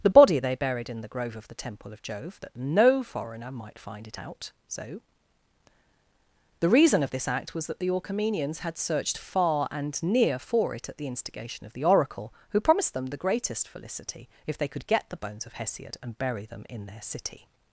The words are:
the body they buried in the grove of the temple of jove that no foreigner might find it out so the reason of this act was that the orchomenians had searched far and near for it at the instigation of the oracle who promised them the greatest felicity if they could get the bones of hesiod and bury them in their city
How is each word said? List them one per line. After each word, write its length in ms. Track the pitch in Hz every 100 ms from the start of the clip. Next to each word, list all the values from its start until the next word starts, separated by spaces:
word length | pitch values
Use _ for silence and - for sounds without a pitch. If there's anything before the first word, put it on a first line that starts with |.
the 60 | 208
body 300 | 277 262 147
they 160 | 127
buried 340 | 127 135 123 117
in 120 | 113
the 60 | 107
grove 280 | 127 120
of 120 | 110 -
the 80 |
temple 380 | - 127 104 113
of 80 | 107
jove 380 | - 104 143 -
that 140 | -
no 480 | - 131 170 247 269
foreigner 480 | 247 - 117 113 120
might 260 | 131 - -
find 300 | - 107 110
it 120 | -
out 360 | - - - _ _
so 320 | - 110 190 _ _ _ _ _ _ _ _ _ _ _ _ _ _ _ _
the 80 | 170
reason 340 | 262 320 180
of 80 | 139
this 180 | 131 -
act 260 | 127 -
was 120 | 165 156
that 120 | -
the 100 | 180
orchomenians 720 | 185 - 196 214 202 143 160
had 180 | 175 -
searched 400 | - 151 - -
far 520 | - 190 175 151 139
and 300 | 147 147 -
near 360 | 165 240 190 127
for 360 | - 233 165
it 140 | 117 -
at 80 | -
the 100 | 143
instigation 580 | 120 - 120 117 -
of 80 | 110
the 120 | 127
oracle 480 | 156 190 143 - 107 - _
who 80 | 208
promised 340 | 254 349 -
them 140 | - 131
the 100 | -
greatest 520 | 185 233 - 113 -
felicity 600 | 113 110 - - 110 110 _ -
if 100 | 147
they 100 | 143
could 200 | 139 -
get 180 | 220 -
the 80 | 170
bones 300 | 104 107 -
of 60 |
hesiod 440 | - 113 - 95 -
and 160 | 120 110
bury 260 | 131 110
them 200 | 107 - -
in 180 | 117 101
their 140 | 107
city 480 | - - - - _ _ _